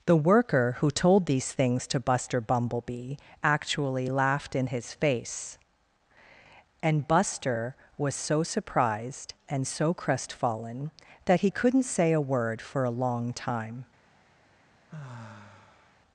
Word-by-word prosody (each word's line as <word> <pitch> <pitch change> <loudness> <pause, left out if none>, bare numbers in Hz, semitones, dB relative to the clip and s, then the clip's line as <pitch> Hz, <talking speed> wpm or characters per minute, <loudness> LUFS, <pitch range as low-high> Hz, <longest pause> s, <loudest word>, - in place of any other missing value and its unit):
The 170 - +8
worker 155 - +4
who 150 - +3
told 180 +5 +5
these 135 -3 0
things 125 -2 0
to 145 - 0
Buster 125 0 0
Bumblebee 120 +2 -3 0.3
actually 140 -3 +1
laughed 135 +2 0
in 130 -1 0
his 120 -2 -6
face. 140 -7 -2 1.2
And 155 -4 +1
Buster 135 - +1 0.2
was 140 -2 -2
so 155 0 0
surprised 130 - -2 0.2
and 135 -2 -3
so 155 +4 0
crestfallen 125 -2 -4 0.3
that 180 -3 +4
he 200 - +3
couldn't 255 +6 +3
say 175 -9 +2
a 160 - +3
word 120 -5 -1
for 135 +1 -3
a 125 - 0
long 120 0 -2
time. 120 0 -6
135 Hz, 120 wpm, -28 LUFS, 120-155 Hz, 1.2 s, The